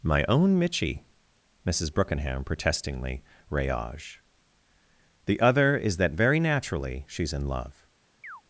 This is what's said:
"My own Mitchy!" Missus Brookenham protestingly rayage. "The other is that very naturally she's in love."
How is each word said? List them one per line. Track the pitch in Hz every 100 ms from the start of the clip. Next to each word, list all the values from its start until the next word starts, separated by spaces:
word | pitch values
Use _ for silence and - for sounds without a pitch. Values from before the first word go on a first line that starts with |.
"My | - 73 -
own | 127 196 185
Mitchy!" | 175 - 73 - _ _ _ _ _ _
Missus | 90 - 80
Brookenham | - 98 76 71 65
protestingly | 67 80 - - - 65 65 64 _ - _
rayage. | 73 67 62 58 82 - - _ _ _ _ _ _ _ _ _ _ -
"The | 98
other | 117 127 139 143
is | 107 85
that | 87
very | 78 120 151
naturally | 165 143 - 80 67 65 -
she's | - 80
in | 71 71
love." | 65 64 - _ _ _ _ - 960